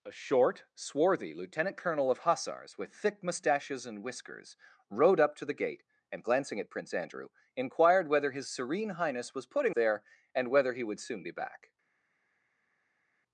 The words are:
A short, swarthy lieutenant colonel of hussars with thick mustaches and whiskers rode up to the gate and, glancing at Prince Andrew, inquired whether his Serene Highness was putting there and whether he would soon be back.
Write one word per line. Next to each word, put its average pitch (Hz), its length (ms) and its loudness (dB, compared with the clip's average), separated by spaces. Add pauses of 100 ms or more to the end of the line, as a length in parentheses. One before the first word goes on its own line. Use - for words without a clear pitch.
A 104 80 -14
short, 143 600 2
swarthy 139 640 0
lieutenant 151 420 -4
colonel 151 320 0
of 123 100 2
hussars 71 560 -2
with 98 160 -8
thick - 320 -4
mustaches 143 640 -2
and 107 160 -10
whiskers - 560 -12 (320)
rode 160 300 4
up 147 160 2
to - 100 -12
the 139 80 -6
gate 82 300 -4 (280)
and, 90 120 -10
glancing 120 360 -2
at 90 120 -10
Prince 92 200 -10
Andrew, 73 360 -8 (280)
inquired 165 520 4
whether 143 240 2
his 127 180 -8
Serene 180 420 -4
Highness 156 440 -4
was 131 100 -6
putting 269 300 -2
there 110 300 2 (320)
and 127 160 0
whether 127 220 4
he 123 100 -6
would 104 160 -6
soon 90 240 -10
be 80 100 -10
back. - 400 -12 (1600)